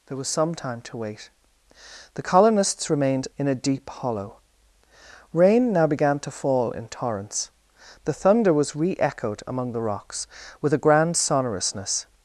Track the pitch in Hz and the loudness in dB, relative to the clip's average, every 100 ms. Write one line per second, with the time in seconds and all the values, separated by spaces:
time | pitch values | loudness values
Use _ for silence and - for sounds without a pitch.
0 | _ 135 135 - 160 170 135 117 - 120 | _ -10 -6 -2 -2 -2 -8 -10 -12 -10
1 | 107 107 - _ _ _ _ _ - - | -8 -10 -18 _ _ _ _ _ -20 -20
2 | - - - 185 220 208 196 - - 147 | -14 -12 2 6 6 4 0 -2 -2 0
3 | 135 135 - - 143 127 139 135 - - | 2 0 -4 -2 -2 0 -2 -2 -6 -8
4 | 131 107 98 - _ _ _ _ _ _ | -6 -4 -8 -14 _ _ _ _ _ _
5 | - - _ 160 185 233 247 180 156 147 | -20 -20 _ 4 6 6 4 2 2 2
6 | 147 147 - - 143 131 117 - 113 - | 2 0 -4 -4 0 0 0 -6 -12 -8
7 | 123 104 104 - - _ _ _ - - | -6 -6 -6 -8 -10 _ _ _ -20 -8
8 | - 143 190 233 202 147 143 147 175 - | -8 0 4 4 4 4 2 -2 -2 0
9 | 143 - 113 104 - 127 123 117 113 101 | -2 -2 -6 -6 -6 -6 -4 -4 -4 -6
10 | _ - - - - - 151 147 156 151 | _ -12 -12 -16 -20 -4 0 2 6 6
11 | 160 170 - 143 127 92 - 104 95 - | 4 0 0 0 0 -4 -6 -6 -6 -6
12 | - _ | -8 _